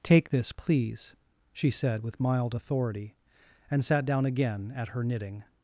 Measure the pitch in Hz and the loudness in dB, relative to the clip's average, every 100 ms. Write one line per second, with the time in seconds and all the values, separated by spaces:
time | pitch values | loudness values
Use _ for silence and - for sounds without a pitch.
0 | - 170 - 131 - - - 147 113 110 | 8 6 6 -2 -2 -6 0 0 0 -6
1 | - - _ _ _ - 147 - 135 110 | -16 -20 _ _ _ -2 0 0 -2 -2
2 | 117 - 127 127 120 117 - 135 123 104 | -6 -2 0 0 0 -6 -2 -2 -2 -4
3 | 104 _ _ _ - _ _ 143 127 147 | -10 _ _ _ -20 _ _ -2 2 2
4 | 135 135 135 127 127 104 101 127 113 123 | 2 0 0 0 0 -2 -6 -6 -6 -2
5 | 120 120 101 101 - _ | -2 -2 -6 -10 -16 _